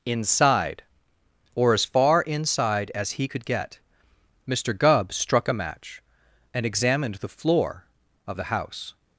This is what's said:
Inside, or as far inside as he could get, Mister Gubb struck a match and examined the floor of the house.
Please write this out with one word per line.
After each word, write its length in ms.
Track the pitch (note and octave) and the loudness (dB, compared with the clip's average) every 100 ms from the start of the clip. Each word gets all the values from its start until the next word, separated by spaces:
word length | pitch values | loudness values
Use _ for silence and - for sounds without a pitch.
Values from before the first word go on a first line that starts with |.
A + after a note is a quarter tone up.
Inside, 760 | - A#2 G#2+ - C#3+ A#2 D#2+ - _ _ _ _ _ _ _ | -4 -2 0 4 4 4 -2 -8 _ _ _ _ _ _ _
or 220 | - A#2+ | 0 2
as 100 | G#2+ | 2
far 380 | - C3 C3+ E3 | 2 2 4 4
inside 680 | - D3+ D#3 - A2+ G#2 G2+ | 0 -4 -2 -2 0 -2 -4
as 240 | G2+ G#2 - | -6 -6 -4
he 80 | C3+ | -4
could 180 | - | -6
get, 360 | - A#2 - - _ _ _ _ _ _ - | -4 -6 -6 -14 _ _ _ _ _ _ -6
Mister 260 | B2+ - | -4 -2
Gubb 400 | G#2 D3 C#3 F#2+ | 2 4 4 0
struck 360 | - - B2 - | -6 0 0 2
a 60 | |
match 500 | G#2+ E2 - - - _ _ _ _ _ | -4 -6 -10 -18 -20 _ _ _ _ _
and 100 | B2+ A2+ | -4 -2
examined 480 | G#2 B2 C#3 C3+ G2+ | 0 0 0 -2 -6
the 180 | - | -10
floor 540 | - D3+ E3+ D#2+ - _ _ _ _ - | -2 2 2 2 -6 _ _ _ _ -10
of 100 | |
the 160 | F#2 F#2 | -8 -2
house. 420 | A2 E2 - - _ _ | -4 -4 -12 -16 _ _